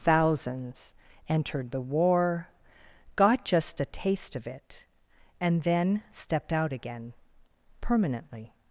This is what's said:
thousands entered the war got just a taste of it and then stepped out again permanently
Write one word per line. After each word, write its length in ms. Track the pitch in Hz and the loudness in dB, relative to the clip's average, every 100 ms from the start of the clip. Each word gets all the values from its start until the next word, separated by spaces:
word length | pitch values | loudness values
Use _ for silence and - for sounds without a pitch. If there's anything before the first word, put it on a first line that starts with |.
thousands 920 | - 160 160 156 123 127 127 - - _ - - - | 4 4 4 2 -4 -8 -10 -12 -14 _ -20 -20 -2
entered 440 | 160 - 143 123 | -2 0 -6 -4
the 100 | 135 | -6
war 680 | 127 147 180 175 175 170 170 _ - - - - - - | -2 0 4 4 2 -2 -8 _ -20 -20 -20 -20 -14 4
got 260 | 196 254 | 4 4
just 380 | - 175 - - | 2 2 2 -6
a 40 | 143 | -6
taste 480 | - 196 196 - | -2 -2 -2 -4
of 140 | 123 123 | -10 -10
it 380 | 131 _ - - _ _ _ - _ | -14 _ -20 -20 _ _ _ -20 _
and 220 | 175 170 | 0 2
then 400 | 165 170 180 208 - | 2 2 2 0 -4
stepped 420 | - - 156 - | -16 -4 -4 0
out 180 | 160 160 | -2 0
again 440 | 131 123 120 117 - - - - _ _ - | -4 -8 -10 -12 -16 -20 -20 -20 _ _ -6
permanently 760 | - 233 175 120 - 113 110 _ _ | 0 2 2 -2 -6 -14 -16 _ _